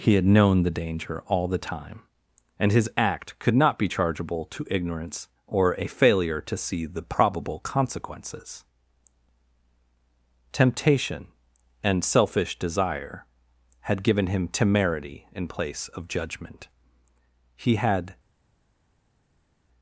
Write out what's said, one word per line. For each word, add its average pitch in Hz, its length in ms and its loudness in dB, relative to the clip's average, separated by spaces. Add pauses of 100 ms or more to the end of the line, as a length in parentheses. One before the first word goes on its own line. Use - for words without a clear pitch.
He 107 140 6
had 92 100 4
known 98 380 6
the 87 80 0
danger 82 560 -6
all 90 200 -2
the 90 120 -2
time, 80 420 -10 (560)
and 104 140 2
his 110 260 2
act 98 400 -2
could - 160 0
not 135 240 4
be 104 100 0
chargeable 82 600 -2
to - 240 -10
ignorance 85 580 -4 (180)
or 92 280 2
a 95 140 -4
failure 90 520 2
to - 160 -6
see 82 300 -6
the 82 160 -8
probable 90 580 -2
consequences. - 1040 -6 (1900)
Temptation, 127 720 0 (580)
and 95 180 2
selfish - 560 0
desire, 82 680 -4 (560)
had 95 200 -2
given 98 260 4
him 92 200 0
temerity 87 840 0
in 90 140 -6
place - 440 -6
of 85 160 -12
judgment. - 600 -8 (840)
He 117 220 2
had 98 380 0 (1700)